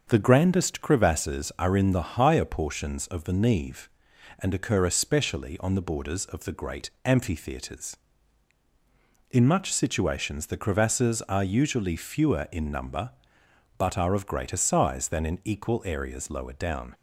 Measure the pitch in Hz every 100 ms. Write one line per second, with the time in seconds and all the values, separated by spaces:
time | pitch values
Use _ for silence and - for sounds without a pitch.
0 | - 113 98 127 180 180 - - - 143
1 | 95 80 78 69 71 - 90 98 98 92
2 | 78 - 135 156 82 - 76 - 73 71
3 | - 87 85 92 117 98 65 - - _
4 | _ _ - - 95 92 - 101 90 -
5 | - 151 - 76 65 76 92 98 87 76
6 | 69 80 - - - 80 67 71 - _
7 | 127 131 - 78 - 65 - - - -
8 | _ _ _ _ _ _ _ _ _ _
9 | _ _ _ 127 123 185 - - 113 -
10 | 90 69 - 73 - 85 - 95 113 -
11 | 120 113 - 98 98 107 151 123 90 80
12 | - - 156 82 73 82 76 71 65 69
13 | 117 _ _ _ _ _ _ _ 92 95
14 | 87 101 - 67 65 - - 175 92 65
15 | - 80 78 87 - 101 - 117 98 73
16 | 67 65 - 71 64 67 87 71 62 -